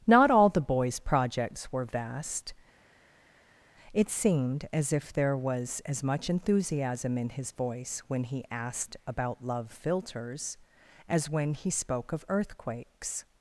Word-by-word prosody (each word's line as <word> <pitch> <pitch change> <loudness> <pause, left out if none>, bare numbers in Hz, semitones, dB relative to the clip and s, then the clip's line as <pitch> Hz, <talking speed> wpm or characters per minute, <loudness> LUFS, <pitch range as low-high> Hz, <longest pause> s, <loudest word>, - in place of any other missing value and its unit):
Not 250 +5 +11
all 210 -4 +10
the 180 -3 +2
boy's 130 -3 +1
projects 125 -4 0
were 130 -1 -2
vast. 120 +5 -5 1.4
It 215 -1 +4
seemed 145 - +2
as 155 -2 +1
if 145 0 -1
there 140 -1 +3
was 130 -1 -2
as 140 -2 -3
much 140 +6 -1
enthusiasm 155 - +1
in 120 0 -2
his 130 +1 -7
voice 125 0 -4
when 130 -2 -1
he 130 0 -6
asked 120 +1 -4
about 125 0 -4
love 120 -2 -4
philters 140 -5 -4 0.5
as 160 -3 +1
when 150 -1 0
he 185 +7 -3
spoke 125 -4 -1
of 160 - -4
earthquakes. 155 - -4
135 Hz, 140 wpm, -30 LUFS, 125-155 Hz, 1.4 s, Not